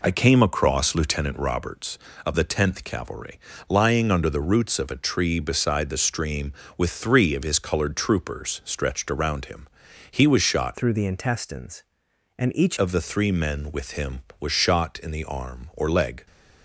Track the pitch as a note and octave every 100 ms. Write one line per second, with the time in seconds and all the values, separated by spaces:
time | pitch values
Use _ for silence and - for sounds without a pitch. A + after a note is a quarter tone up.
0 | - F#2 B2 B2+ G2+ - C#2+ C#2 - D#2+
1 | D2 - D2 B1+ C#2 A#1+ - - - -
2 | - - D#2 D#2 E2 - G2 F#2 - A#1
3 | A#1+ - - - - - - F#2+ A2+ A#2+
4 | A2+ F2 E2 D2 D2+ A2 A2+ - C#2 C2+
5 | - - F2 E2+ D2+ C#2+ - D2 D2 C#2
6 | - - D#2 D2 C#2+ - - - F2 -
7 | - C3 F2 C#2 D2+ D2 - D#2 D2 D2
8 | - G2 - - - - - - C2 -
9 | - C#2 D#2 D2 - - - _ - -
10 | - - D3 B2+ - D#2 B1+ - A#2+ G#2+
11 | G2 F#2+ C3 A#2 - C#2 B1 - _ _
12 | _ _ _ - B2 - F3+ - F#2+ F2+
13 | - G#2 G#2 F2+ D2+ C#2+ D2 C#2+ - -
14 | C#2 C2 - - D2 - - F2 D#2+ -
15 | D#2+ D#2 D2+ C#2 B1+ B1 B1 - D#2 F2
16 | B1+ A#1+ - _ _ _